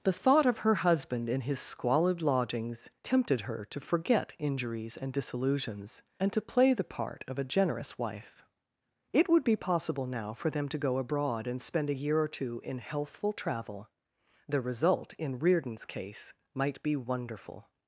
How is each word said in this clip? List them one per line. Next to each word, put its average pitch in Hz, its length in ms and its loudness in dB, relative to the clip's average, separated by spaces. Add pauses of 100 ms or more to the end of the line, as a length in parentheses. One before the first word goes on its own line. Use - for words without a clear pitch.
The 190 100 4
thought 277 340 6
of 240 120 2
her 220 160 4
husband 151 540 2
in 131 120 2
his 135 180 -2
squalid 165 640 2
lodgings 120 680 0 (140)
tempted 240 380 2
her 110 240 -6
to - 140 -8
forget 170 600 2
injuries 120 580 -2
and 135 160 -4
disillusions, 131 880 -2 (180)
and 196 140 0
to 214 80 2
play 262 320 4
the 226 100 0
part - 440 -6
of 127 100 -4
a 135 60 -2
generous 135 560 0
wife. 107 440 -6 (720)
It 285 160 4
would 330 140 4
be 220 120 4
possible 156 520 -2
now 113 260 -4
for - 160 -2
them 143 200 -2
to 147 100 -4
go 131 180 0
abroad 131 480 -2
and 123 160 -4
spend 151 260 -2
a 143 100 -2
year 147 220 0
or 151 80 2
two 120 360 -4
in 131 160 -6
healthful 147 520 -4
travel; 113 600 -6 (560)
the 139 140 2
result 127 580 0
in 131 220 -4
Reardon's 156 440 2
case - 480 -10 (220)
might 135 260 -2
be 151 140 0
wonderful. 117 680 -6 (240)